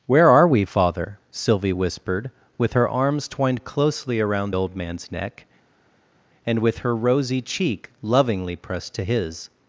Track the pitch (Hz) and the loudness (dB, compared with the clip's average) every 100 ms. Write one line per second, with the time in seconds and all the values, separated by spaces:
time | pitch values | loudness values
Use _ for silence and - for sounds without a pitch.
0 | - 139 165 127 170 120 98 104 90 87 | 4 6 8 8 6 4 2 2 0 0
1 | 85 104 _ - - 104 98 90 92 - | -8 -10 _ -6 0 2 2 0 -2 -4
2 | - 92 127 _ _ - 117 127 117 123 | -4 -4 -6 _ _ -4 0 2 0 0
3 | 139 147 - - 131 127 - - 151 147 | -2 -2 -6 -4 -2 -2 -6 -2 -2 -2
4 | 131 113 104 101 101 92 95 92 85 85 | -4 -2 0 0 -2 -2 -4 -4 -8 -8
5 | - 87 98 - _ _ _ _ _ _ | -10 -8 -8 -12 _ _ _ _ _ _
6 | _ _ _ _ - 113 113 - 123 117 | _ _ _ _ -4 0 0 0 -4 0
7 | 120 135 127 127 123 - 180 98 - _ | 0 0 0 -4 -6 -4 -4 -4 -10 _
8 | 107 123 127 98 92 87 - 92 - - | 0 2 2 -2 -4 -8 -8 -8 -6 -8
9 | 92 120 82 80 - _ | -2 -2 -4 -8 -18 _